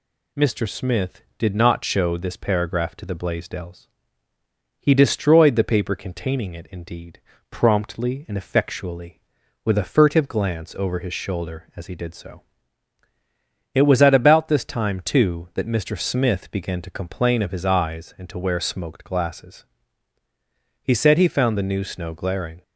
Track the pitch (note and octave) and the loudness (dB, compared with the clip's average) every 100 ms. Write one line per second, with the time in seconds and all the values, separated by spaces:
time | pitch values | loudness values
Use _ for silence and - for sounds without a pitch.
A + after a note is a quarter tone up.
0 | _ _ _ - C#3+ - A2 - B2+ A#2 | _ _ _ 0 0 0 -6 -4 0 0
1 | F#2 - _ _ A2 G2+ A#2+ - - G2+ | -2 -6 _ _ -2 4 4 2 -2 0
2 | F2 F2 F2+ - - F#2 F2 F2 E2 - | 0 0 -4 -6 -2 -2 0 -2 -4 -6
3 | F#2 E2+ F2 E2 - F2 E2+ F2+ _ _ | -10 -6 -4 -6 -6 -10 -10 -16 _ _
4 | _ _ _ _ _ _ _ _ - C3+ | _ _ _ _ _ _ _ _ 2 6
5 | C#3 - - E3 D#3 A2+ G#2 G#2+ G2 G2 | 4 4 4 6 6 4 2 0 0 -6
6 | F#2+ - C3 C3+ G2 E2+ - F2+ E2+ E2+ | -8 -8 -4 -4 -6 -10 -12 -14 -10 -12
7 | E2+ - _ _ _ - A#2 G#2 G#2 - | -12 -20 _ _ _ 2 4 4 0 -6
8 | B2 C3+ D#3 G2+ - A2 - - F#2 E2+ | -6 -6 -6 -8 -2 -2 -2 -8 -8 -8
9 | E2+ _ _ _ _ _ - G2+ F#2 - | -12 _ _ _ _ _ -2 0 2 4
10 | D3+ E3 C#3 A2 G2 E2 E2 - F#2+ F2 | 6 4 0 -2 -2 -4 -8 -6 -4 -4
11 | F2+ - - F2+ E2 D#2+ _ - F2 F2+ | -6 -8 -6 -4 -6 -10 _ -14 -10 -8
12 | E2+ - - F2+ _ _ _ _ _ _ | -8 -10 -18 -18 _ _ _ _ _ _
13 | _ _ _ _ _ _ _ C3 D3 B2 | _ _ _ _ _ _ _ 2 4 6
14 | C#3 C3+ C3 D#3+ - D3 - A#2+ G#2+ F#2+ | 6 6 6 4 4 -2 -2 -4 -2 -2
15 | - C#3+ G2 E2+ E2+ - D#2+ A#2 - F#2+ | 0 2 2 -2 -6 -6 -2 -4 -4 -8
16 | - B2 C3 F#2+ - G2 F#2+ F2+ F2 - | -4 0 0 0 -4 -6 -4 -6 -6 -10
17 | F2+ - B2 A#2+ F#2 F2 F#2+ F#2 D#2+ E2 | -10 -2 0 0 -2 -2 0 0 0 -6
18 | - - F2+ F2+ F#2 F2 - - E2+ - | -14 -16 -10 -6 -2 -2 -4 -6 -10 -12
19 | - F2+ E2+ - F2+ - _ _ _ _ | -6 -4 -4 -8 -20 -20 _ _ _ _
20 | _ _ _ _ _ _ _ _ - B2 | _ _ _ _ _ _ _ _ -2 2
21 | D3+ D3+ F3+ - B2 G2+ G2 G2 F#2+ - | 4 4 2 2 0 0 -2 -2 -4 -6
22 | E2+ D#2+ F#2 F#2+ E2 E2 _ | -8 -4 -4 -4 -6 -12 _